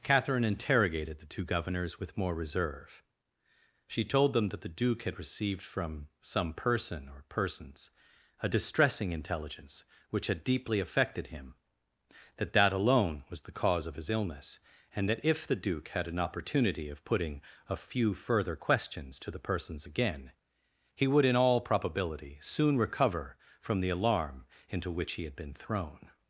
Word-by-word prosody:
Catherine 135 -2 +4
interrogated 100 - +2
the 80 - -20
two 95 +5 -5
governors 85 0 -2
with 95 - -9
more 90 -4 0
reserve. 80 -2 -4 0.8
She 115 - -1
told 135 +5 +4
them 115 -4 +3
that - - -7
the - - -8
duke 115 +7 0
had - - -4
received 100 -3 -3
from 80 -5 -6
some 85 -3 -1
person 110 - -1
or 70 +1 -18
persons 65 - -3 0.5
a - - 0
distressing 90 - +4
intelligence 75 -3 -6 0.3
which - - -1
had - - -1
deeply 130 -4 +1
affected 95 - +1
him; 65 -1 -13 0.8
that - - -4
that 100 -2 +8
alone 95 - +3
was - - -9
the - - -14
cause 85 -2 +1
of 80 - -8
his 80 -2 -5
illness, 105 -9 -2 0.3
and 100 0 0
that 115 +6 0
if 160 0 +2
the - - +2
duke 85 -7 -3
had 90 -3 -3
an 85 +1 -4
opportunity 90 - 0
of 75 -1 -12
putting 80 -10 -1 0.3
a - - -2
few 115 -5 0
further - - 0
questions 70 0 0
to - - -6
the - - -10
persons 80 -2 -3
again, 85 - -2 0.6
he 135 - +2
would 145 +1 +6
in 125 -1 +6
all 125 -1 +6
probability 80 -10 -2
soon 150 -3 +4
recover 110 - +1 0.2
from 95 - 0
the 90 0 0
alarm 85 - +1 0.2
into 90 0 -4
which 85 0 -2
he 85 - -5
had 75 -3 -10
been 70 -2 -10
thrown. - - -6
90 Hz, 165 wpm, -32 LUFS, 80-115 Hz, 0.8 s, that